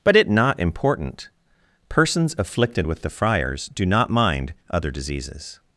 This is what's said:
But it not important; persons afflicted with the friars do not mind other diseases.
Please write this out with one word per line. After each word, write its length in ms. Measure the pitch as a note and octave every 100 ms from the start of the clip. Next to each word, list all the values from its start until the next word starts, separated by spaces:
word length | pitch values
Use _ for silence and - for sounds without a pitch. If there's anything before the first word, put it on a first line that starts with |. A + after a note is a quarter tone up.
But 120 | -
it 140 | G#2 -
not 300 | G#2+ B2+ -
important; 680 | F2 - C3+ C#3+ C#2 - - _ _ _ _ _ _
persons 460 | - D#3+ F3 D#3+ -
afflicted 500 | F#2+ - A#2+ -
with 160 | D#2 D#2+
the 80 | F2+
friars 600 | - G#2+ G#2 C2 C2+ -
do 160 | -
not 240 | F#2 G#2 -
mind 440 | A#2 A2 C#2 C2+ - _
other 220 | F2 D#2
diseases. 680 | C2+ C#2 C#2 C2+ C2+ - - _